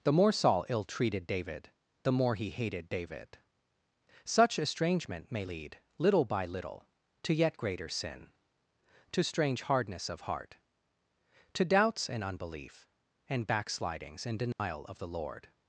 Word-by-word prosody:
The 145 - +5
more 190 +8 +8
Saul 205 0 +4
ill 115 -4 0
treated 100 -4 -1
David, 90 -3 -5 0.3
the 130 - +3
more 130 -2 +4
he 110 -2 -4
hated 95 -7 -5
David. 85 -3 -7 0.9
Such 230 +1 +6
estrangement 155 - 0
may 105 -5 -3
lead, 80 -5 -9 0.2
little 190 +5 +6
by 105 -3 -1
little, 90 0 -8 0.4
to - - +2
yet 160 0 +3
greater 90 - -4
sin, - - -5 0.8
to 180 - +3
strange 145 -7 +1
hardness 120 -10 0
of - - -8
heart, - - -6 1.0
to - - +3
doubts 200 +5 +5
and 120 -4 -4
unbelief, 85 -7 -9 0.4
and 125 -5 -2
backslidings 105 +2 -3
and 115 -2 -3
denial 120 -4 -3
of - - -13
the - - -7
Lord. 85 -1 -7
115 Hz, 145 wpm, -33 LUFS, 90-155 Hz, 1.0 s, more